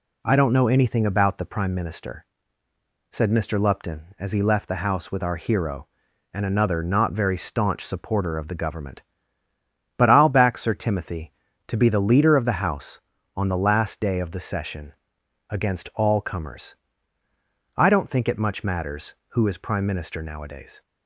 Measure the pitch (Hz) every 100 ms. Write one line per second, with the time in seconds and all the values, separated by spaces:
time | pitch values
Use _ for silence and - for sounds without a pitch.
0 | _ _ 113 139 135 131 120 127 127 120
1 | 107 101 101 - 87 - 95 92 85 -
2 | - 80 _ _ _ _ _ _ _ _
3 | _ - 107 113 - 104 104 95 90 78
4 | 82 - 98 107 101 107 - 90 104 95
5 | - 95 87 85 - 104 78 69 - _
6 | _ _ _ - 101 101 104 85 85 101
7 | 110 104 98 92 - - 101 - - 92
8 | - 107 90 80 78 85 80 80 69 -
9 | _ _ _ _ _ _ _ _ _ -
10 | 117 127 151 131 123 - 117 104 120 98
11 | - 85 76 _ _ _ - 110 117 104
12 | 101 131 156 147 120 90 95 71 - -
13 | _ _ _ - 98 92 101 107 107 -
14 | 104 92 85 90 - 85 80 78 73 _
15 | _ _ _ _ _ 104 104 90 - -
16 | 107 107 - 90 76 60 - - _ _
17 | _ _ _ _ _ _ _ - 170 202
18 | - 127 120 104 107 - 101 87 73 73
19 | - _ _ - 107 92 - 104 98 92
20 | 80 82 80 76 73 71 - - _ _